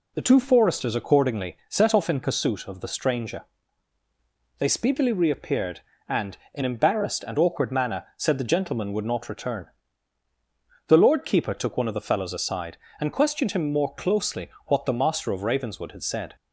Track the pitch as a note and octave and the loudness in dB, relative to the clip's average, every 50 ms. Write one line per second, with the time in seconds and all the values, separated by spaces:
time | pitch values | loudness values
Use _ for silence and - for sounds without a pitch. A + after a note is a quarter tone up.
0 | _ _ _ D#3 C#3+ - B3+ C4+ B3 - C4 A#3+ A3+ F#3 - - - A#2+ G#2+ A#2+ | _ _ _ -6 4 6 6 6 6 6 6 6 6 4 2 0 -4 -2 -2 -2
1 | - - D3 C#3+ C#3 B2+ A2+ G#2 F#2+ F2+ - _ _ _ - - G#3+ A3 - G#3 | 2 4 4 6 6 2 0 -2 -6 -6 -8 _ _ _ 2 2 4 4 4 2
2 | - - D3+ C3 - C#3 B2 - - C3+ G#2+ G2 - - F#2 F#2 - - - - | 2 2 -2 -2 -2 -2 -4 0 0 0 -2 -2 -6 -12 -10 -10 -8 -10 -10 -4
3 | - C3 B2 A#2+ A#2 G2+ - E2+ - _ _ _ _ _ _ _ _ _ _ _ | -2 -2 -2 -2 -4 -6 -8 -12 -12 _ _ _ _ _ _ _ _ _ _ _
4 | _ _ _ _ _ _ _ _ _ _ _ _ C#3+ C3+ - - - B3+ C4+ C#4 | _ _ _ _ _ _ _ _ _ _ _ _ -2 -2 0 0 0 0 2 2
5 | C4+ B3 A3 F3+ F3 D#3 C#3 - - - C#3+ A#2 G2 F2+ F2 - _ _ _ _ | 0 0 2 2 2 0 0 -2 -2 -4 -2 -2 -2 -4 -6 -8 _ _ _ _
6 | _ - C3+ A#2+ G#2 G2 F#2+ _ _ _ - C#3+ C3 B2+ B2 A2+ D3 F3 A3 G#3+ | _ -4 -4 -4 -4 -4 -10 _ _ _ -8 -4 -4 -4 0 2 2 2 4 2
7 | G3+ - - - - - A2 C3+ E3+ F3 F3 - C3 A2 C3 C3 B2+ A#2+ G2+ F#2 | -2 -2 -4 -6 -6 -4 0 2 2 2 2 0 -2 0 0 -2 -2 -2 -4 -6
8 | - _ _ _ - - D3 C3 C3 A2 D#3+ F#3 F#3+ - C3+ A2+ G#2 G2+ G2+ G#2+ | -8 _ _ _ 0 0 0 0 2 0 0 0 0 -2 -4 -4 -2 -2 -4 -4
9 | G#2 A2+ A#2+ A#2+ - - G#2+ - - B2+ A#2 G2 E2+ _ _ _ _ _ _ _ | -2 -2 -4 -4 -4 -8 -10 -6 -6 -6 -6 -6 -8 _ _ _ _ _ _ _
10 | _ _ _ _ _ _ _ _ _ _ _ _ _ _ _ _ _ - D#3 D#3+ | _ _ _ _ _ _ _ _ _ _ _ _ _ _ _ _ _ 4 6 8
11 | G3 B3+ D#4 D4+ - - - F3 - - G2 - - A2+ - - A#2+ A#2 G#2 G#2 | 8 6 4 2 0 0 0 0 0 0 -6 -4 -4 -4 -2 -2 -2 -2 -4 -6
12 | - - A2+ G2 F#2+ F2 F2+ F2 - - G#2 F2+ E2+ E2+ - _ _ - - - | -2 -2 -2 -2 -2 -4 -6 -6 -6 -4 -4 -6 -6 -8 -12 _ _ -20 -8 -6
13 | D3 D3 - - D4 D4+ - - C4 G#3 - F#3+ D#3 D3 D3 D3 C#3+ - - - | -6 -4 0 0 0 0 0 -4 -4 -2 -2 -2 -2 0 0 0 -2 -2 -6 -4
14 | - F3+ G#3 G#3 - - - G2+ F2 - - - _ - C#3+ C3+ - - A#2+ A#2+ | -2 -2 0 0 -2 -4 -6 -8 -10 -10 -14 -20 _ -2 -2 0 0 -2 -2 0
15 | C3+ D#3 D#3 - - A#2 G2+ F#2 G2 A2 C3 C3+ C3+ A2+ G2 - F2 D#2 - F#2 | 0 0 0 -2 -4 -4 -4 -2 -2 -2 -2 -2 -4 -6 -8 -10 -12 -12 -10 -10
16 | - - - A2+ F#2+ D#2 - _ _ _ | -8 -6 -6 -6 -6 -8 -12 _ _ _